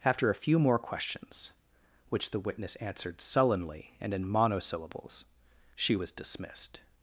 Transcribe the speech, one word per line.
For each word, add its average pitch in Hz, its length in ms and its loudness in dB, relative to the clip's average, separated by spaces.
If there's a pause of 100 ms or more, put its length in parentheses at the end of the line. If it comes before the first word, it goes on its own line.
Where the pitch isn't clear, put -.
After 135 260 4
a 98 60 4
few 156 220 2
more 131 220 6
questions, - 720 -8 (580)
which - 220 -2
the 107 80 -2
witness 95 380 -4
answered 95 440 -6
sullenly 95 800 2
and 101 120 -2
in 95 140 -2
monosyllables, 101 1000 0 (500)
she - 200 2
was 92 180 0
dismissed. - 720 -8 (220)